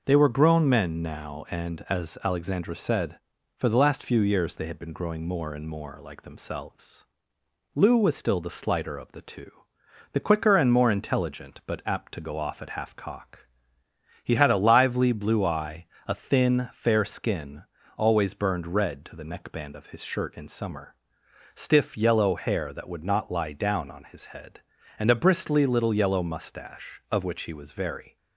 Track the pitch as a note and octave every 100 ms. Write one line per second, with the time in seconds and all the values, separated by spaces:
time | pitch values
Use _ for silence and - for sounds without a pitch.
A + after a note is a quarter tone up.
0 | - C#3+ C#3+ A#2+ D#3+ E3 D3+ A#2+ F2+ E2
1 | E2 D#2 D2+ D2 - F2 E2+ E2 - F#2
2 | E2+ - F#2+ F2+ E2+ F#2 E2+ E2 - A2
3 | E2 - _ _ _ _ A#2+ A2+ C#3+ C#3+
4 | - A#2 G2+ G2+ E2 - D#2+ E2 D#2+ D#2+
5 | E2+ D#2+ E2+ F2+ D#2 D2+ D#2 D#2 D2 D2+
6 | D2 D2 D2+ D2 - D2+ D2 _ - -
7 | _ _ _ _ _ _ _ C#3 G#3 A#3+
8 | G3+ - - F#2 E2 - - E2+ D#2+ C#2+
9 | C#2 - - - - _ _ _ _ -
10 | - C#3 - G#3 G#3+ F#3+ B2+ B2 A#2+ G2+
11 | - A#2+ E2 - C#2+ - - F2 - F#2+
12 | - - D#2+ D2+ D2+ - - - C#2+ -
13 | - C#2+ - - _ _ _ _ _ _
14 | _ _ - A#2 C#3+ G2+ G#2+ A#2 C3 B2
15 | B2+ A2 G2+ A2 F#2 D#2+ D2+ D#2+ - _
16 | - G2 - C3 B2+ B2 B2 - A#2 A2
17 | F#2+ - - F2+ C#2+ D2+ - _ _ -
18 | A2 G#2+ G2+ - G2 F2+ E2 F#2+ F#2+ C#2
19 | - E2+ D#2 F2 - D#2+ D2 D2 - -
20 | - - D#2+ - D2+ - G2 D2+ C#2+ _
21 | _ _ _ _ - - - D3+ - A2
22 | A2+ A2+ G2+ F2 - F#2+ D2 C#2 F#2 E2+
23 | F2 G2+ - F2 D#2 D2 G2+ G2+ C#2+ D2
24 | - - - - - - _ _ _ -
25 | A2 A#2 F3 F3 - D3+ C#3 A#2+ A#2 G#2
26 | G2 F#2+ F2 E2 - - - - - -
27 | _ G#2+ F2+ E2+ - D2+ C#2+ - F2+ C2+
28 | - _ _